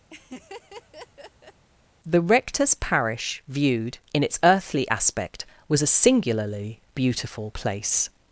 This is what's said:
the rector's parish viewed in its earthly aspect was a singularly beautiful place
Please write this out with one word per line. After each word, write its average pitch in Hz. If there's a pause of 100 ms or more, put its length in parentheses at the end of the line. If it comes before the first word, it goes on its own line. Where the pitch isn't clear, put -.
(2000)
the 170
rector's 233
parish -
viewed 127 (140)
in 143
its -
earthly 180
aspect - (240)
was 147
a 143
singularly 110 (160)
beautiful 120
place - (240)